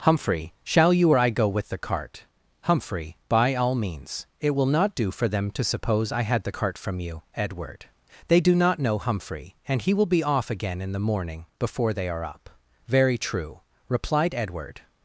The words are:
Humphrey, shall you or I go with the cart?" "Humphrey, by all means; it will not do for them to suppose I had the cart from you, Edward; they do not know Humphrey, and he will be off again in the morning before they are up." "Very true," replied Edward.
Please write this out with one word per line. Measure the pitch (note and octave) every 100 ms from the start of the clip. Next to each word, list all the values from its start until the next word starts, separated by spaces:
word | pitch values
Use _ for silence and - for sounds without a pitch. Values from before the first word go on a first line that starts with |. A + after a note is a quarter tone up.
Humphrey, | - D#3+ - E2+ D#2 _
shall | - E3+ E3
you | F3+ E3+
or | C3
I | B2
go | A2+ G#2+
with | F#2 -
the | -
cart?" | - E2+ - - - _ _ _
"Humphrey, | - E3 - F#2 D#2 - _
by | A2+ B2 B2+
all | B2
means; | B2+ G2+ D#2 - - - _
it | D3
will | C#3 C3+
not | D3+ G3
do | - G2+
for | - A2
them | G2 G2+
to | -
suppose | A#2 G#2 - G#2+ A2
I | A#2+
had | G#2+ A#2+
the | G#2
cart | - G2+ -
from | - F#2
you, | F2 D#2+ _
Edward; | - G#2 F2 D#2+ - - _ _ - -
they | F3
do | E3 F3
not | F3+ F#3
know | B2+ G#2+
Humphrey, | B2+ G2+ - D#2+ F2+ _ -
and | C3
he | C#3
will | G3 G3+
be | E3+
off | D3 C#3 -
again | G#2 G2+ F2+
in | F#2+
the | G2 G#2+
morning | G#2 E2+ D#2+ E2 _
before | A#2+ - A2+
they | G2+ F2+
are | E2+ D#2+
up." | - - _ _ _ -
"Very | C3 C3 B2
true," | - G2 D#2 - _ _ _
replied | B2+ - D3+ E3+
Edward. | B2 G#2 F2 C#2+ - _ _